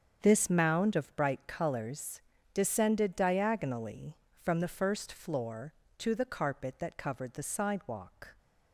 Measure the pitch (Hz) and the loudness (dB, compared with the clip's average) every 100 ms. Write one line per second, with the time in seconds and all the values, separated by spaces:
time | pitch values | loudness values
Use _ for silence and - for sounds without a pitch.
0 | _ _ 208 214 - 175 165 160 208 180 | _ _ 6 6 6 4 4 4 2 0
1 | - - 143 135 - - 165 123 110 143 | -2 0 0 0 -8 -2 0 0 -4 -8
2 | - - _ _ _ - 196 - 214 220 | -10 -12 _ _ _ -2 0 2 2 4
3 | 208 175 185 185 208 220 143 120 110 - | 2 2 2 4 2 0 -2 -4 -8 -10
4 | 139 - _ _ - 170 170 - 190 208 | -14 -14 _ _ -2 0 -2 -2 -2 -2
5 | - - - 143 117 113 143 _ _ - | -8 -12 -4 -4 -2 -8 -10 _ _ -6
6 | 226 220 254 - 147 135 131 - 170 - | -2 -2 -4 -2 -2 -2 -8 -6 -8 -6
7 | 147 131 127 - - - 208 202 - 110 | -6 -6 -8 -8 -6 -2 -2 -2 -4 -8
8 | 90 _ - - _ _ _ | -10 _ -20 -20 _ _ _